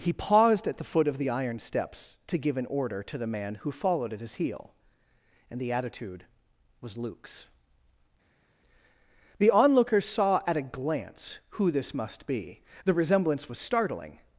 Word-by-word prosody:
He 170 Hz, -, 0 dB
paused 215 Hz, +1 st, +5 dB
at -, -, -3 dB
the -, -, -6 dB
foot 160 Hz, -2 st, +2 dB
of 145 Hz, -1 st, -1 dB
the 140 Hz, -2 st, 0 dB
iron 120 Hz, -2 st, -3 dB
steps -, -, -6 dB
to 170 Hz, -, -2 dB
give 145 Hz, -1 st, -1 dB
an 130 Hz, -, -2 dB
order 125 Hz, -8 st, -3 dB
to 145 Hz, +7 st, -8 dB
the 115 Hz, -, -4 dB
man 105 Hz, -1 st, -5 dB
who 145 Hz, -, -4 dB
followed 140 Hz, -, -1 dB
at 110 Hz, -, -9 dB
his 115 Hz, -2 st, -9 dB
heel, -, -, -5 dB, 0.8 s
and 125 Hz, +2 st, -8 dB
the 125 Hz, -1 st, -3 dB
attitude 120 Hz, -7 st, -5 dB, 0.6 s
was 120 Hz, -3 st, -11 dB
Luke's. 110 Hz, -, -9 dB, 1.9 s
The 210 Hz, -, +6 dB
onlookers 235 Hz, -2 st, +6 dB
saw 200 Hz, -3 st, +3 dB
at 170 Hz, -3 st, +1 dB
a 135 Hz, -2 st, -6 dB
glance 140 Hz, +5 st, -5 dB
who 195 Hz, -5 st, +2 dB
this 140 Hz, -4 st, -2 dB
must -, -, -7 dB
be. -, -, -5 dB, 0.2 s
The 190 Hz, -, +5 dB
resemblance 165 Hz, -5 st, +2 dB
was 120 Hz, -, -8 dB
startling. 220 Hz, -, -2 dB
140 Hz, 165 wpm, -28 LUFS, 120-185 Hz, 1.9 s, The